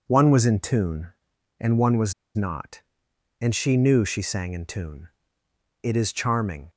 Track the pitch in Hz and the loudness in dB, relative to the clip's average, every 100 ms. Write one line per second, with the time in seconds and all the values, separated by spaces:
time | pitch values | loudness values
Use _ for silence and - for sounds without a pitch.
0 | - 131 147 135 120 107 - 120 90 78 | 2 4 6 6 4 0 0 0 0 -4
1 | 85 _ _ _ _ _ 113 117 120 117 | -10 _ _ _ _ _ 0 2 2 2
2 | 107 - _ 107 98 78 - - _ _ | 0 -4 _ -4 -4 -6 -12 -20 _ _
3 | _ _ _ _ 117 110 139 127 135 131 | _ _ _ _ -4 -2 0 2 4 4
4 | 101 - 95 101 90 90 85 104 82 73 | 2 -4 -6 -6 -6 -8 -8 -10 -10 -12
5 | 82 _ _ _ _ _ _ _ 120 113 | -18 _ _ _ _ _ _ _ -2 0
6 | 110 - 123 117 107 76 73 | -2 -4 -2 -2 -4 -8 -14